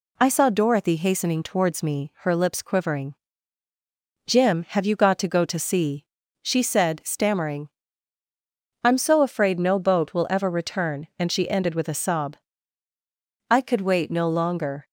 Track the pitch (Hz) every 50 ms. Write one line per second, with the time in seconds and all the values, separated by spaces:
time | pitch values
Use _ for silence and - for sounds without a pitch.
0 | _ _ _ _ 247 269 - - 277 262 196 214 208 233 240 202 - 180 165 156
1 | 170 190 190 - - 170 165 160 160 - - 190 185 180 160 - - 156 147 143
2 | 139 139 _ _ - 190 175 170 180 180 - - - - - 185 170 170 151 139
3 | 135 135 139 _ _ _ _ _ _ _ _ _ _ _ _ _ _ _ _ _
4 | _ _ _ _ _ - - 240 262 226 170 165 170 - - 208 185 208 214 -
5 | 208 196 185 - - 175 - 175 170 - - 160 - - - 180 160 147 143 147
6 | _ _ _ _ _ _ _ _ _ - - 254 240 - - 220 180 160 160 -
7 | _ - - - 208 208 208 185 160 151 147 147 147 143 _ _ _ _ _ _
8 | _ _ _ _ _ _ _ _ _ _ _ _ _ _ _ _ - 240 254 254
9 | - - 311 311 285 - - - 208 190 185 170 175 185 196 202 180 190 185 170
10 | 165 - - 175 170 - 190 190 196 185 170 170 170 - - 196 175 160 147 139
11 | - _ _ - 180 170 - - 180 - 202 196 180 175 160 165 151 - 147 -
12 | - - 175 160 147 139 147 _ _ _ _ _ _ _ _ _ _ _ _ _
13 | _ _ _ _ _ _ _ _ _ _ 233 269 262 - 254 202 190 190 185 180
14 | 156 - 165 170 170 165 165 170 165 175 175 170 160 139 139 143 - _